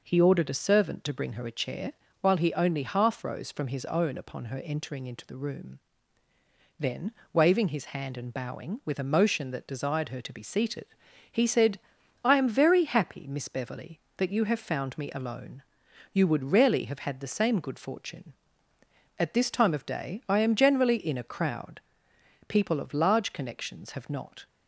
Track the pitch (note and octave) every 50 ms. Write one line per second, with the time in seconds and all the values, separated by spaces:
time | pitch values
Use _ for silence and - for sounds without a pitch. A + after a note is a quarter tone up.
0 | _ - F3 E3+ E3+ F3+ F#3 E3+ D#3 - C#3+ - - - G3+ G#3+ F#3+ D#3 - -
1 | _ D3 C3 C3 C3+ C3 A2 A2 B2 A#2 - - - B2+ B2+ - - C#4 - _
2 | _ _ _ _ - F#3+ F#3+ E3 E3+ E3+ - - F3 F3+ E3 D3+ C3+ - - F#3+
3 | G#3+ A3+ - - - C3+ A2+ F#2+ C3 - - - C#3+ B2 C3 C3 - - - E3
4 | F3 D3 C3 - - - - C#3 B2 A2 C3 C3+ - D#3+ D3 D3+ - - D#3 C3+
5 | C3 B2+ A#2+ - - - C3 C3 C#3 C#3+ C3+ C3+ - C3 C3 C3+ _ _ _ _
6 | _ _ _ _ _ _ _ _ _ _ _ _ _ _ _ _ D3 C3 B2 C3+
7 | D#3 G#3+ - - - _ - D#3+ D#3 F3 F#3 A3 A3 D#3+ C3 C#3+ - - - C#3
8 | C#3 C3+ B2+ B2+ B2 B2 A#2 C3+ B2+ B2 B2 - A2 C#3+ G3+ C#4+ _ D#3+ C#3 -
9 | C3 C3+ D3 E3 G#3 G#3+ - - C#3 C3 B2+ A#2+ - - C3+ B2 - C#3+ D3+ D#3+
10 | D#3+ - C3+ B2+ - - B2+ A2 G#2 - - G#3 A#3 A3 - - - _ _ _
11 | _ _ _ - - _ _ - A#3+ A3+ - A#3+ A3+ A3+ F#3+ - _ _ _ _
12 | _ _ _ _ - B3 C#4 C#4 C4 B3 G#3 C4 D4 E4 F#4 F4+ E4 - - A3+
13 | F#3 - - - - C#3 C#3 D3 - - - C3+ B2 - C3 - - - D#3+ _
14 | _ _ _ - G3 F3 G3 A3 A3 G3+ A#3 A3 - - E3 C#3 C3+ C3+ - -
15 | C#3+ C#3+ - C#3 B2+ B2 A#2 A2+ - - A#2+ C#3 _ _ _ _ _ _ _ -
16 | - _ _ F#3+ F#3+ E3 D#3 D3 C3 C#3 D#3+ G#3+ C4+ C4 F3 C3 - G#2 C#3+ -
17 | - D3 C3+ C3 C#3 C3 - - G#3+ A#3+ A#3+ F3 C#3 C#3 B2+ - - - C3 -
18 | - - - - - D#3 - _ _ _ _ _ _ _ _ _ _ _ _ _
19 | _ _ _ - F3 D#3 - A#3 B3 - - - A#3 F#3 D#3 C#3 _ - - B2
20 | - - E3+ B3 _ - G3 G#3 A3 A3+ A3+ G3+ C4+ C#4 C#4 B3+ C4 A#3+ A#3+ A#3
21 | - E3 C3+ B2+ A#2+ _ - - E3 D3 A#2 A2 - - - - _ _ _ _
22 | _ _ _ _ _ _ _ _ - _ - G#3 G3 - E3 C#3+ C#3 C3+ - D3
23 | D#3+ F#3 G#3+ A3+ G3+ - - - C3+ B2 - - - - - D#3 - - - -
24 | - - C#3+ C3+ A#2+ - - - - _ _ _ _